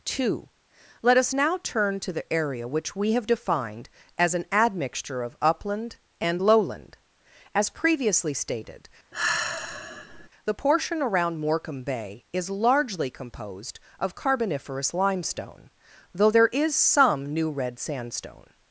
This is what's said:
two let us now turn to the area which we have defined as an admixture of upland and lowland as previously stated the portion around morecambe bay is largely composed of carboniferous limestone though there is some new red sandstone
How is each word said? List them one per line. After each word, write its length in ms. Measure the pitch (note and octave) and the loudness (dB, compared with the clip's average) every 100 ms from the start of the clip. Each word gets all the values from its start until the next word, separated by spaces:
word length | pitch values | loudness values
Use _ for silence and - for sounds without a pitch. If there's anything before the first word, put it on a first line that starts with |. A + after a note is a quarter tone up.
two 460 | - - B3 C#3+ - _ _ _ - - | -6 0 0 0 -6 _ _ _ -20 0
let 140 | A#3 B3 | 4 4
us 160 | B3+ | 4
now 260 | C4+ D4 F4+ | 0 0 0
turn 420 | - A#3 G3+ G3 | -2 0 0 -2
to 120 | - | -4
the 180 | D#3 - | -6 -2
area 340 | E3 D3+ B2+ A#2+ | 0 0 -4 -2
which 300 | D3+ - G3 | -4 -4 -2
we 160 | G#3 | 0
have 140 | A#3 A3 | 0 2
defined 640 | A#3 - D#3 A2+ G#2+ B2+ - - - | 0 2 -2 -2 -8 -16 -20 -16 0
as 160 | F3 | 0
an 120 | F3 - | 0 0
admixture 720 | G3+ A#3 F#3+ C3+ - - B2+ | 2 2 0 -4 -6 -6 -6
of 140 | A#2+ - | -6 0
upland 560 | D#3 E3+ G#3 G#3 A#3 - _ _ | 0 2 -4 -4 -6 -12 _ _
and 220 | E3+ F3 | -2 2
lowland 580 | F#3+ A3 D#3+ F2+ C2+ - _ _ _ - - | 6 6 4 -6 -14 -20 _ _ _ -20 -2
as 160 | G3+ G#3+ | -2 -2
previously 640 | - E4 D#4 A#3+ F3+ D#3 | 0 0 2 2 2 0
stated 560 | C#3+ - A#2+ - - - - _ - - - - - - - - - - - - _ | -4 -4 -6 -8 -18 -20 -20 _ -4 -2 0 -4 -6 -8 -12 -14 -16 -16 -18 -20 _
the 100 | - | -4
portion 480 | G#3 C#4 D#4 - E4 | 0 2 2 0 -2
around 360 | B3+ F#3+ E3+ D#3+ | 0 2 0 0
morecambe 460 | D3+ D#3+ - C#3 | 0 0 -2 -6
bay 400 | B2+ B2 G#2 G#2 _ | -4 -4 -6 -10 _
is 180 | F3+ F3 | -4 -4
largely 600 | G3 A3+ C#4 C4 F#3 C3+ | 0 2 4 0 -4 -4
composed 680 | - B2 - G#2+ F#2+ A#2+ - - - | -4 -12 -10 -10 -10 -12 -16 -20 -6
of 180 | F#3+ - | -6 -2
carboniferous 760 | C#4 C4 A3 C#3 - C3+ C3 | -2 0 0 -2 -4 -6 -4
limestone 800 | F3 G3 F#3+ E3 - G2+ - - _ _ - _ | 0 0 0 -4 -6 -10 -14 -20 _ _ -20 _
though 180 | E3+ G#3+ | 4 6
there 180 | A3 A3+ | 6 4
is 260 | C4+ D#4 | 4 0
some 580 | - - C#4+ B3+ C#3 C#3+ | 2 2 6 4 4 -2
new 180 | D#3 D#3+ | -2 0
red 280 | C#3 B2+ B2 | 0 -4 -4
sandstone 720 | - C3+ A#2+ - - - - _ _ | -8 -6 -6 -8 -12 -18 -20 _ _